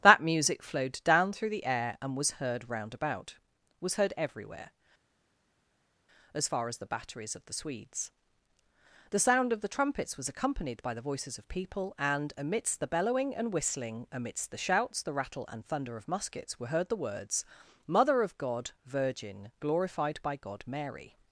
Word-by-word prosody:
That 205 -5 +13
music 160 -2 +4
flowed 130 -1 -2
down 170 +4 +8
through 220 +1 -3
the 210 - -3
air 120 -2 +1
and 135 -1 -4
was 145 +1 +4
heard 120 -2 -3
round 110 -2 -5
about, - - -3 0.4
was 185 +1 -1
heard 200 -2 +3
everywhere, - - -6 1.6
as 150 0 +2
far 120 -3 -1
as 120 0 -6
the - - -10
batteries 110 -3 -5
of - - -16
the - - -19
Swedes. - - -4 1.0
The 205 - +2
sound 250 +3 +7
of 225 - +2
the 205 - -3
trumpets 280 +6 0
was 135 0 -2
accompanied 140 - -3
by 125 -1 -2
the 115 - -9
voices 140 -2 -4
of 105 - -16
people, 190 +1 -5
and 145 0 +1
amidst 155 +11 0
the - - -1
bellowing 245 +10 +2
and 225 0 -2
whistling, 120 -7 -1
amidst 125 -3 -4
the - - -9
shouts, - - +3
the - - -5
rattle - - -3
and 110 -1 -11
thunder 135 -7 -4
of 110 - -13
muskets, 185 -5 -4
were 120 - -6
heard 165 +4 0
the 230 - -1
words, - - -1 0.4
"Mother 260 -1 +7
of 200 -5 -2
God, 120 -3 -3 0.2
Virgin, 120 -7 -3
Glorified 155 -1 0
by 145 -1 -2
God 100 -6 -11
Mary!" 140 +2 -7
145 Hz, 175 wpm, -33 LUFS, 120-195 Hz, 1.6 s, That